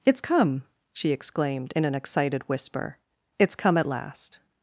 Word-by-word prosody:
"It's 265 Hz, -1 st, +5 dB
come!" 150 Hz, -, +3 dB, 0.3 s
she 160 Hz, -, 0 dB
exclaimed 135 Hz, -1 st, -3 dB
in 160 Hz, -1 st, +2 dB
an 145 Hz, -, +1 dB
excited 140 Hz, 0 st, -2 dB
whisper. 135 Hz, -1 st, -5 dB, 0.4 s
"It's 200 Hz, -3 st, +4 dB
come 185 Hz, -4 st, +4 dB
at 160 Hz, -3 st, +3 dB
last!" 130 Hz, -, -8 dB
145 Hz, 155 wpm, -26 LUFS, 135-170 Hz, 0.4 s, It's